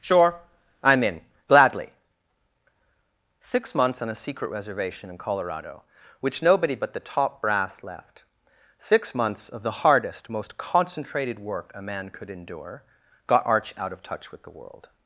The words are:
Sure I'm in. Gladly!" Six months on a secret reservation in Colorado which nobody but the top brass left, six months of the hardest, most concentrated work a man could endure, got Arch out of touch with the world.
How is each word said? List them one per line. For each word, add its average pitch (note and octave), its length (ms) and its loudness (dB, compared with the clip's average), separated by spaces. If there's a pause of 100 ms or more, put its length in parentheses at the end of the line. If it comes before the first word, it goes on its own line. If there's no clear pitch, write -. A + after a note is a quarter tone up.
Sure E3+ 340 6 (480)
I'm C3 200 6
in. F2 180 -2 (260)
Gladly!" C3 440 6 (1500)
Six - 340 -4
months B2+ 280 2
on A2+ 80 -4
a A2 60 -6
secret - 360 -8
reservation G2 580 -8
in F2+ 80 -14
Colorado E2 680 -6 (380)
which C3 200 -4
nobody E3+ 340 2
but G#2+ 180 -8
the - 60 -8
top - 420 -4
brass G2+ 420 -4
left, - 400 -18 (540)
six - 360 0
months A2 360 -4
of A2 140 -14
the A2 80 -4
hardest, B2 580 2
most A2 280 -8
concentrated C#3+ 840 -2
work G2+ 360 -10
a G2+ 60 -12
man G2 280 -10
could F#2+ 200 -16
endure, F2 540 -14 (440)
got - 180 4
Arch A2 300 0
out F#2+ 160 -8
of F2+ 100 -14
touch - 300 -12
with - 120 -20
the E2+ 60 -18
world. A#1 400 -20 (160)